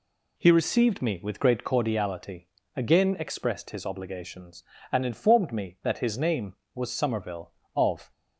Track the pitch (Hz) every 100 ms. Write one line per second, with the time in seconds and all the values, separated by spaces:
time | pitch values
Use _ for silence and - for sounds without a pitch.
0 | _ _ _ _ - 165 - 233 240 -
1 | 123 92 101 104 131 117 - 127 113 107
2 | 101 90 - 90 _ _ _ - 117 170
3 | 190 180 156 - 123 101 - 101 98 95
4 | 92 92 87 - 90 - _ - - 131
5 | 131 113 208 233 170 113 95 - 127 -
6 | 117 107 160 151 101 - _ 123 123 -
7 | 147 110 95 85 85 _ _ - 113 85
8 | - _ _